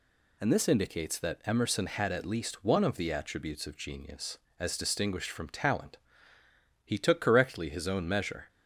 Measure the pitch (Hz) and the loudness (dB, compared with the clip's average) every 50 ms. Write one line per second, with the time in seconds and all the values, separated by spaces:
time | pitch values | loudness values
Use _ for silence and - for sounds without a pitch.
0 | _ _ _ _ _ _ _ _ 101 107 156 220 - - 151 104 92 - - 87 | _ _ _ _ _ _ _ _ 2 4 4 4 4 4 4 4 2 0 -2 -4
1 | 80 78 - - - 85 80 - - 101 110 120 120 117 - - 95 85 - - | -4 -4 -4 -4 -2 -4 -4 -4 -2 0 2 2 2 2 0 -2 -2 -2 -2 -2
2 | 104 95 90 82 - 90 107 117 113 - - - - 101 139 202 208 156 - - | -2 0 -2 -4 -4 -4 -4 -2 -4 -6 -8 -2 2 4 4 4 4 2 0 0
3 | 85 80 76 73 - - - 73 69 78 73 - - - 76 - - - 71 69 | -2 0 0 -2 -4 -6 -8 -6 -6 -6 -6 -6 -8 -10 -8 -8 -10 -8 -8 -10
4 | 71 71 71 - - - - - _ _ _ _ 87 85 - - 92 - - - | -10 -12 -10 -8 -8 -10 -10 -12 _ _ _ _ -4 -4 -2 -2 -2 -2 0 0
5 | 104 104 92 90 - - - - 82 78 - - - 143 123 71 69 71 - - | 0 0 0 -4 -6 -8 -8 -8 -10 -10 -6 0 0 2 2 0 -4 -12 -20 -20
6 | _ _ _ - - - - - _ _ _ _ _ _ _ _ _ - 110 101 | _ _ _ -20 -20 -20 -20 -20 _ _ _ _ _ _ _ _ _ -4 -4 0
7 | - - 165 - - - 113 123 131 - - - 82 78 71 87 80 92 95 98 | 4 2 2 4 6 6 8 8 6 4 -2 -6 -6 -4 -4 -4 -2 0 0 0
8 | 85 82 98 104 95 - - - - - _ _ _ | 0 0 0 0 0 -2 -6 -8 -12 -18 _ _ _